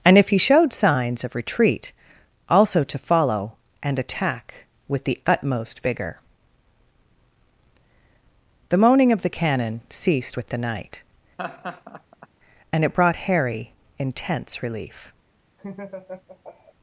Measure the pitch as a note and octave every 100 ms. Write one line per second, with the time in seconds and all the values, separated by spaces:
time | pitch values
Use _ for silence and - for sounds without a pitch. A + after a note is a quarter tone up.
0 | F3+ G3 - F#3+ - C#4+ D#4+ - F#3 C#3
1 | A#2+ A#2+ B2 B2 - - A3 A2 - _
2 | _ _ _ _ - F3 G#3+ F3 C#3 -
3 | - E3 C#3 G#2+ G#2 - _ _ C#3+ C3
4 | B2 - F#3 A#2 - - _ _ - C#3
5 | - - - F3+ C#3+ B2 A#2 - C3 A#2
6 | F2+ - _ _ _ _ _ _ _ _
7 | _ _ _ _ _ _ _ _ _ _
8 | _ _ _ _ _ _ _ F3 A3+ C4+
9 | B3+ A3 - - E3 C3 A2+ A2+ _ -
10 | - C#3+ - - - A#2+ A#2+ G#2+ - -
11 | _ _ _ - F#3 - F3+ - - -
12 | _ _ - _ _ _ _ D#3+ D#3 -
13 | F3 E3+ - F3+ B2+ A#2 A#2+ _ _ _
14 | C3+ - - D3 - - A#2+ A2 - -
15 | - _ _ _ _ _ G3+ F#3+ G3 F#3+
16 | F#3 F#3 _ F#3 - - _ _